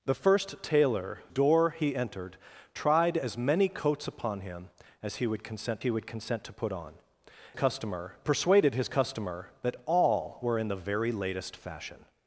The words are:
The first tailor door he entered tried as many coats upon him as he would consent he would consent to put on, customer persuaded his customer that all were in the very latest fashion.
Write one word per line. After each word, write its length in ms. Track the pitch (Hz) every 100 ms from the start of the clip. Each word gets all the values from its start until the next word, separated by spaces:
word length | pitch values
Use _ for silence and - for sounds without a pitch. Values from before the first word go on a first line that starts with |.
The 100 | -
first 460 | 131 196 196 - -
tailor 560 | - 151 139 107 92 101 -
door 440 | 90 139 165 165
he 240 | 160 147 131
entered 420 | 120 95 92 - - - -
tried 440 | - 147 156 170 160
as 180 | 135 110
many 320 | 123 170 190
coats 400 | - 147 147 -
upon 340 | - 113 101
him 280 | 95 87 92 _ - _
as 140 | 107 -
he 100 | 120
would 180 | 107
consent 380 | - 107 - 110
he 100 | 127
would 180 | 113 -
consent 380 | 113 - 117
to 100 | -
put 180 | - 110
on, 240 | 92 78 78 _ _ - - -
customer 640 | - 135 - 107 90 87 - -
persuaded 480 | 143 170 202 156
his 160 | 117 120
customer 600 | 139 127 - 98 87 95 -
that 160 | 123 - -
all 560 | 180 156 101 78 -
were 160 | 120 113
in 120 | 110
the 60 | 98
very 360 | 87 104 113
latest 440 | 110 95 92 - -
fashion. 500 | 90 76 - 69 69 _